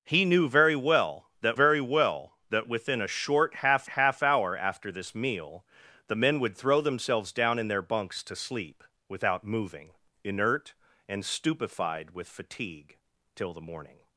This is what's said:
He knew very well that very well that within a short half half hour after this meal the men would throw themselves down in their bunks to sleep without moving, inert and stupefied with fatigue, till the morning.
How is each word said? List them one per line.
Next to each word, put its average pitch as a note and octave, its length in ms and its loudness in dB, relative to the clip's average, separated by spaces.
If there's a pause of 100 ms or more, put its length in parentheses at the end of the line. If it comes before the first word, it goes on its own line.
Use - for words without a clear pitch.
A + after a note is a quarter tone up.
He F3+ 220 2
knew F3 240 4
very D3+ 260 6
well B2+ 540 2 (120)
that A#2 180 0
very D3 280 4
well A#2+ 560 0 (120)
that A2 180 0
within A#2 340 -2
a G2 60 -2
short - 480 0
half C3+ 340 2
half C3+ 340 0
hour A2+ 340 0
after F#2+ 340 -6
this F2+ 240 -12
meal F#2 500 -8 (420)
the A2 80 -4
men C3+ 240 2
would A2+ 180 -2
throw C#3 240 2
themselves B2 520 -2
down A#2 260 0
in A2 100 -4
their G2+ 140 0
bunks G2+ 420 -4
to F#2+ 100 -12
sleep - 480 -10 (260)
without F#2+ 360 -2
moving, G2+ 460 -6 (340)
inert G#2 480 -2 (340)
and G2+ 180 -6
stupefied F2 840 -4
with F2+ 180 -12
fatigue, D#2+ 680 -14 (380)
till F#2 180 -6
the E2 80 -14
morning. D#2+ 420 -14 (140)